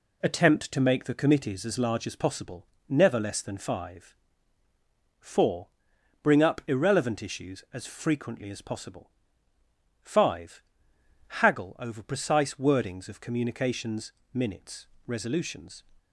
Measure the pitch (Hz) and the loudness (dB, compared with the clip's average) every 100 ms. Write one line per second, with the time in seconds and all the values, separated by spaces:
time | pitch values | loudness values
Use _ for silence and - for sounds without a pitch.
0 | _ _ 180 - 170 151 - - 131 127 | _ _ -4 4 6 6 0 2 2 2
1 | - 120 139 147 110 95 113 117 120 117 | -2 0 4 4 2 -8 -6 -2 0 -2
2 | 117 - 147 - - 87 _ _ _ 143 | -4 -2 -2 -2 -12 -14 _ _ _ 4
3 | 185 120 104 - - 98 - 107 87 92 | 4 4 -2 -6 -8 -8 -4 -6 -6 -14
4 | - _ _ _ _ _ _ _ _ _ | -20 _ _ _ _ _ _ _ _ _
5 | _ _ - - 135 87 - _ _ _ | _ _ -4 2 2 0 -12 _ _ _
6 | _ _ 147 147 160 - - 131 175 196 | _ _ 4 6 6 2 -2 0 4 4
7 | 120 104 101 - 92 92 _ 127 - - | 2 -6 -8 -10 -12 -14 _ -14 -12 -6
8 | 160 147 - 113 104 98 - 113 - 98 | -2 -2 -4 -12 -12 -12 -10 -10 -10 -18
9 | - _ _ _ _ _ _ _ _ _ | -20 _ _ _ _ _ _ _ _ _
10 | - 214 175 85 85 - _ _ _ _ | 0 4 4 2 -12 -20 _ _ _ _
11 | _ _ _ - 220 143 92 - 120 107 | _ _ _ 2 2 2 -10 -10 -10 -10
12 | - 135 - 151 139 - 135 135 104 92 | -8 -8 2 2 2 0 2 2 0 -8
13 | - - - 120 120 - 131 117 117 107 | -14 -14 -6 -2 -2 -2 -4 -2 -4 -6
14 | - _ _ 123 120 90 - - - - | -8 _ _ -2 -2 -4 -14 -18 -20 -20
15 | - 117 117 160 - - 85 - _ _ | -8 -6 -2 -4 -4 -10 -16 -20 _ _
16 | _ | _